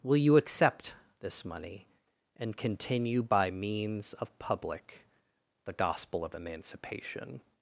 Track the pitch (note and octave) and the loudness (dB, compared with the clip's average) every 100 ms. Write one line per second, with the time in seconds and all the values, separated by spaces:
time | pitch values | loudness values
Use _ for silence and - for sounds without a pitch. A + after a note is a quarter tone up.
0 | C3 D3 D3 D3+ - - D3+ - - - | 4 6 8 8 6 4 4 4 -14 -14
1 | _ _ G2 - - E2+ E2+ F#2+ - _ | _ _ -8 -8 -8 -8 -10 -14 -20 _
2 | _ _ _ - A#2 G#2+ B2 G2 - B2 | _ _ _ -8 -8 -2 -2 -2 -2 0
3 | A#2 B2 A2+ G2+ F#2+ F#2 G2+ G#2+ G#2+ G#2 | 2 0 4 4 4 0 -4 -2 -4 -6
4 | - - A#2 _ - G#2 F2 D#2 - - | -8 -10 -10 _ -4 -4 -2 -8 -12 -20
5 | _ _ _ _ _ _ - F2+ F#2 D#2+ | _ _ _ _ _ _ -14 -2 -2 0
6 | - F2 D#2+ E2 E2+ E2 - - - - | -4 -6 -6 -8 -10 -10 -14 -16 -12 -10
7 | - - - C3 _ _ | -10 -12 -12 -14 _ _